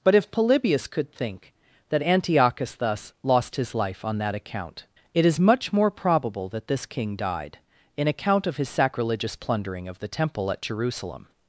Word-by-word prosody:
But 190 +2 +7
if 210 - +5
Polybius 230 - +3
could 150 -2 -4
think 105 -10 -8 0.4
that 150 -1 +2
Antiochus 150 -7 +3
thus 110 -3 -4
lost 125 -3 +3
his 125 -4 -4
life 100 -2 -3
on 110 -1 -2
that 105 -1 -2
account, 105 - -9 0.3
it 165 0 +4
is 165 -2 +5
much 220 +5 +5
more 205 0 +5
probable 120 - 0
that 110 +1 -8
this 135 -2 -2
king 105 -5 -5
died - - -5 0.4
in 145 +1 0
account 195 +5 +2
of 165 -6 -3
his 140 -4 -2
sacrilegious 115 -4 0
plundering 95 -6 -4
of 90 0 -12
the 105 - -8
temple 105 -8 -2
at - - -5
Jerusalem. 115 +2 -5
130 Hz, 180 wpm, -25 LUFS, 110-165 Hz, 0.4 s, But